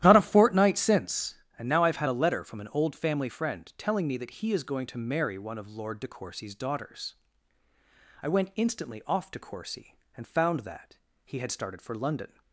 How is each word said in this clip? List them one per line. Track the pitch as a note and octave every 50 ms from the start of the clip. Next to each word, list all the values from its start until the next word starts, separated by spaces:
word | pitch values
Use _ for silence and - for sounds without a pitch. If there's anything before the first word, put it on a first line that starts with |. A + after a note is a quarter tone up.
| -
Not | F3+ G3+
a | G#3
fortnight | - - - G#3 G#3+ - - F#3 G3 G3+ - -
since! | - - G#3+ E3 F#2+ - - - - - - _ _ _ _ -
And | A#2 B2
now | D3 E3+ E3+
I've | E3+ D#3
had | - D#3
a | C#3
letter | B2 A#2+ D3 E3+ C#3 F#2 E2+
from | - - G#2
an | G#2 G#2+
old | - D3 D#3 D#3+ D3
family | - - D#3+ D3+ D3 C3+
friend | A#2+ - - D#3+ D3 G#2+ E2+ - - _
telling | - - G#3 A3 G#3 F3
me | D3 B2+
that | A#2+ A#2+ -
he | - - G#3+ A3+
is | G#3+ E3+
going | C3+ - C#3 C3 C3
to | - -
marry | B2 A#2 A#2 C#3 E3 D#3 A2+ F#2+
one | F#2+ G2+ A2 A2+
of | A2 G2+ G2+
Lord | G#2+ A2 G#2+ A2 A2 G#2+
De | B2+
Courcy's | - - - F#2+ F2+ - - A2 G#2 G2+
daughters! | _ C3 C3 C#3+ C3+ A2+ - - - - - - _ _ _ _ _ _ _ _ _ _ _ _ _ _ _ _ _ _ - - - -
I |
went | D3 F3 G3 F#3 F#3 _
instantly | - A#3 A#3 - - D#3+ A#2+ A2+ A2 -
off | - B2+ F#3 - -
to | - -
Courcy, | - - - F2+ E2+ - - - - - _ _ _ _ _
and | - A#2
found | - _ E3 E3 E3+ E3+ C#3
that | G2+ F#2+ E2 D#2 - _ - _ _ _ _ _ _
he | - - B2+
had | B2+ A#2
started | - - - G2 F#2 F2
for | - - A#2
London. | G#2+ B2+ D3 D#3+ A2+ G2+ - _ _ _ _